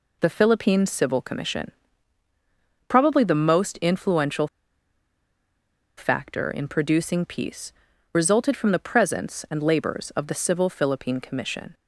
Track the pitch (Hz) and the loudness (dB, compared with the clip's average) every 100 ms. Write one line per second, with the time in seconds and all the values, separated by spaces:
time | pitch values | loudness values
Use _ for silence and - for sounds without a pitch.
0 | _ _ 170 - 214 226 - 190 190 - | _ _ -2 2 4 4 2 2 0 0
1 | 135 127 - - - - - _ _ _ | 0 0 -4 -8 -6 -8 -10 _ _ _
2 | _ _ _ _ _ _ _ _ _ 254 | _ _ _ _ _ _ _ _ _ 4
3 | 302 285 196 151 156 165 208 - 170 185 | 4 4 2 2 4 2 0 -2 -2 0
4 | - 170 143 - 151 _ _ _ _ _ | 0 0 0 -2 -4 _ _ _ _ _
5 | _ _ _ _ _ _ _ _ _ - | _ _ _ _ _ _ _ _ _ -6
6 | - 131 - - 131 - 143 - 147 156 | -2 -2 -4 -6 -6 -6 -4 -4 2 0
7 | - 175 175 - - - - _ _ _ | 0 -4 -4 -6 -8 -8 -18 _ _ _
8 | _ 170 165 214 277 254 214 175 - 240 | _ 0 4 2 2 0 0 0 2 2
9 | 196 90 - - - 151 151 160 - - | 2 -2 -6 -10 -6 -2 2 2 0 -6
10 | - - 147 156 - 175 185 - 143 135 | -6 -6 -6 -6 -2 0 0 0 -2 0
11 | - 127 - 131 - - - - | -4 -6 -6 -8 -6 -10 -12 -20